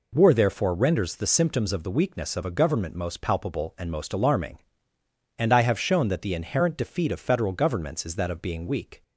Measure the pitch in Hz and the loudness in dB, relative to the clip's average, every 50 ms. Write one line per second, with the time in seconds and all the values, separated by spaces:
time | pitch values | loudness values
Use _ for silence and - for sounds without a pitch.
0 | _ _ - 139 190 190 127 110 104 98 - - 107 92 90 85 117 151 170 120 | _ _ 4 6 6 8 8 6 4 4 2 2 0 0 2 2 2 2 2 0
1 | 92 82 - - 107 - - - 165 160 - 127 107 92 98 87 80 95 92 139 | 0 -2 -4 -6 -2 0 2 2 2 2 2 -2 -2 0 -2 -4 -4 -2 0 0
2 | 190 - - - 76 - - 95 85 90 87 - 156 165 147 120 95 80 - 85 | -2 -2 -4 -8 -8 -6 -6 -4 -4 -4 0 0 2 2 2 -2 -2 -4 -6 -6
3 | 87 87 - - - - 104 92 - 95 80 80 76 82 _ - 87 85 80 76 | -6 -6 -6 -6 -2 -2 -2 0 -2 -4 -4 -4 -6 -6 _ -8 -6 -4 -4 -4
4 | - - - 95 110 143 143 101 76 - - - _ _ _ _ _ _ _ _ | -6 -4 -2 0 2 2 2 0 -2 -6 -10 -18 _ _ _ _ _ _ _ _
5 | _ _ _ _ _ _ _ - 117 113 123 123 117 123 113 - - - 190 175 | _ _ _ _ _ _ _ -4 2 4 6 6 6 4 0 -2 0 0 2 2
6 | 135 104 92 85 - 101 87 82 87 - - 139 175 175 170 - 117 - - - | 2 0 0 -2 -2 -4 -4 -4 -4 -4 0 0 0 0 0 -4 -6 -6 -2 -2
7 | 175 123 85 80 - - 127 120 113 95 92 - 143 160 135 92 78 71 71 - | -2 -2 -2 -4 0 0 0 2 2 -2 0 0 0 0 0 -2 -4 -6 -8 -8
8 | - 82 80 98 90 87 87 85 - 95 82 80 85 90 139 107 - _ - - | -10 -8 -4 -4 -2 -2 -4 -4 -4 -6 -6 -4 -4 -4 -4 -4 -4 _ -20 -20
9 | _ _ _ | _ _ _